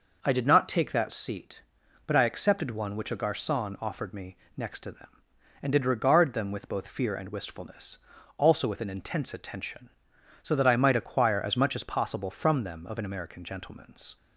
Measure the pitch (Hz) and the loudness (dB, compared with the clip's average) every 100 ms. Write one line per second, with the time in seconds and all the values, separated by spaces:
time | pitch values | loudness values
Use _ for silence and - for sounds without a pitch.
0 | _ _ - 127 123 170 - 180 147 123 | _ _ 0 2 6 6 6 -2 0 0
1 | 107 - - 104 - - _ _ _ _ | -2 -4 -6 -6 -8 -20 _ _ _ _
2 | - 143 117 - - 202 139 107 104 104 | 2 4 4 2 2 2 -2 -2 -4 -4
3 | - 110 104 101 - 139 104 104 110 - | -4 -4 -4 -4 -2 -2 -2 -4 -6 -4
4 | 98 101 92 - _ - 117 - 104 - | -8 -8 -10 -14 _ -8 -8 -6 -10 -12
5 | - _ _ _ _ _ 143 139 127 117 | -20 _ _ _ _ _ 0 2 2 2
6 | 131 160 160 117 101 101 - 101 - - | 6 6 4 0 -4 -6 -4 -4 -4 -2
7 | 117 101 98 101 - - 90 - - - | -2 -2 -6 -8 -8 -10 -14 -10 -8 -8
8 | _ - - - 151 156 123 98 101 95 | _ -20 -20 2 4 4 0 -2 -4 -6
9 | - 160 127 - - 101 - - 123 _ | -4 -6 -4 -8 -10 -10 -10 -12 -20 _
10 | _ _ _ - - 139 127 120 139 120 | _ _ _ -18 -2 4 6 6 6 4
11 | - - 120 101 104 120 135 - - - | 2 2 4 2 0 0 0 0 -4 -2
12 | 113 101 95 - 156 147 98 82 90 110 | -2 -2 -6 0 2 2 -2 -8 -8 -6
13 | 101 98 85 - 87 95 - - - - | -6 -6 -8 -10 -10 -10 -10 -16 -18 -14
14 | - - _ | -14 -14 _